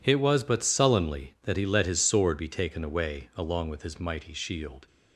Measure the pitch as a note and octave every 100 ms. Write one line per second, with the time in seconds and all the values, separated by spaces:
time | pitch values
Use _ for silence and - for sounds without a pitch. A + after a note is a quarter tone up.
0 | - C#3 C#3+ C#3+ A#2 A2+ - - C3+ A2+
1 | D#2 C#2+ C2+ _ - F#2 G2 G#2 F2+ E2+
2 | - G#2+ F2+ D#2 D#2+ - F2 - D2+ E2
3 | D#2+ C#2+ C#2 - E2 E2+ E2 D2+ F2 D#2
4 | F2 D#2+ - D2 - F2 D2 C#2 _ _
5 | _